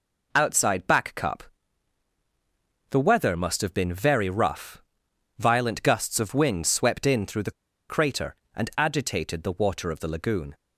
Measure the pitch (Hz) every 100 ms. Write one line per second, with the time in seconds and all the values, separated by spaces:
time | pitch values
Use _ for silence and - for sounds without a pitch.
0 | _ _ _ 147 143 - 113 95 - 151
1 | - - 80 - - _ _ _ _ _
2 | _ _ _ _ _ _ _ _ _ 135
3 | 147 233 117 85 87 - 101 - 90 90
4 | 143 135 95 98 95 - - - _ _
5 | _ _ _ - 117 120 120 101 - 113
6 | - - 107 131 151 90 82 - 123 -
7 | 139 127 98 110 98 - _ _ _ -
8 | 151 - 73 - _ - 110 - 151 147
9 | 127 92 78 85 98 87 101 87 87 78
10 | 80 82 - 101 71 - _